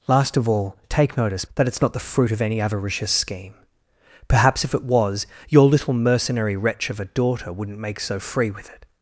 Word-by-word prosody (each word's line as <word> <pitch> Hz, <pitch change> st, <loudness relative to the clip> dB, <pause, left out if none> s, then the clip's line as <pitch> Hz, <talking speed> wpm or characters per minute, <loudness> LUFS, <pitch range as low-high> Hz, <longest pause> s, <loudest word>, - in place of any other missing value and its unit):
Last 135 Hz, +1 st, +3 dB
of 125 Hz, -5 st, +1 dB
all 100 Hz, -3 st, -1 dB
take 145 Hz, -3 st, +1 dB
notice, 105 Hz, -4 st, -1 dB
That 140 Hz, -3 st, +2 dB
it's 125 Hz, -, -4 dB
not -, -, +2 dB
the 125 Hz, -, -5 dB
fruit 125 Hz, -3 st, 0 dB
of 110 Hz, -, -3 dB
any 110 Hz, 0 st, -1 dB
avaricious 105 Hz, -1 st, -3 dB
scheme. 95 Hz, -1 st, -1 dB, 0.7 s
Perhaps -, -, +4 dB
if -, -, -6 dB
it -, -, -1 dB
was, 105 Hz, -5 st, +1 dB, 0.2 s
your 145 Hz, -2 st, +9 dB
little 145 Hz, -1 st, +2 dB
mercenary 120 Hz, -3 st, +1 dB
wretch 115 Hz, +4 st, -2 dB
of 105 Hz, -, -7 dB
a 100 Hz, -, -6 dB
daughter 125 Hz, 0 st, -2 dB
wouldn't 105 Hz, +2 st, -9 dB
make 105 Hz, -1 st, -7 dB
so 100 Hz, -, -4 dB
free 115 Hz, +2 st, -2 dB
with 100 Hz, -, -15 dB
it! -, -, -23 dB
110 Hz, 205 wpm, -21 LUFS, 100-125 Hz, 0.7 s, your